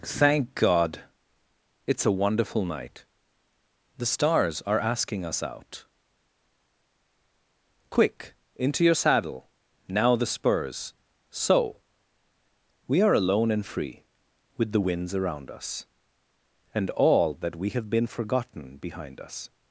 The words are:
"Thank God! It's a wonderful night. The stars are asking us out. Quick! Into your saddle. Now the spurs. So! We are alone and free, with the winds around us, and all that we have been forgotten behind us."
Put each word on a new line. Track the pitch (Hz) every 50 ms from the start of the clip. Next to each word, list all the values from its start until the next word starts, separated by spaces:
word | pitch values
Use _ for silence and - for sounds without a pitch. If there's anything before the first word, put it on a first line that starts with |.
| -
"Thank | - - - 147 143 147 151 127 - _
God! | - 117 98 90 85 85 82 80 - - _ _ _ _ _ _ _ _ _ _ _ _ _ _ _ _
It's | - 127 - -
a | 113
wonderful | 98 92 98 101 107 107 110 - - 113 95
night. | 87 80 69 62 64 _ - - _ _ _ _ _ _ _ _ _ _ _ _ _ _ _ _ _ _
The | 127 120
stars | - - - 151 156 165 147 101 85 78 - -
are | 101 104 -
asking | 104 113 120 - - - 104 98 90
us | 82 82 - -
out. | 67 57 53 - _ - - - _ _ _ _ _ _ _ _ _ _ _ _ _ _ _ _ _ _ _ _ _ _ _ _ _ _ _ _ _ _ _ _ _ _ _ _ _ _ _ _ _
Quick! | - - 208 - _ _ - - _ _ _ _ _
Into | - 127 135 143 - 170
your | 170
saddle. | 165 - - 156 135 120 92 78 67 65 - _ _ _ _ _ _ _ _ -
Now | 92 101 113 123 123
the | 113 120
spurs. | 107 - - - 127 104 85 73 67 64 - - - _ _ _ _ _ _ _ _
So! | - - - - 190 139 - - - _ _ _ _ _ _ _ _ _ _ _ _ _ _ _ _ _ _ _ _ _ _
We | - 131 170
are | 208 208
alone | 156 110 95 92 98 107 113 113
and | 107 107 104
free, | - - 95 76 65 62 - _ _ _ _ _ _ _ _ _ _ _
with | - 117 107
the | 104 107
winds | 95 92 87 87 90 87 95
around | 95 95 87 78 73 69 62
us, | 58 - - - - - - _ _ _ _ _ _ _ _ _ _ _ _ _ _ _ _ _ _
and | 107 98 95
all | - - 131 160 147 104 85 78 73
that | 76 87 85 80
we | 82 92 101
have | - 127 110 104
been | 110 113 120
forgotten | 117 - - 110 107 127 127 117 _ _ 87 69 65 69
behind | 71 - 87 87 87 76 69 65 -
us." | 50 - - - - - _ _ _ _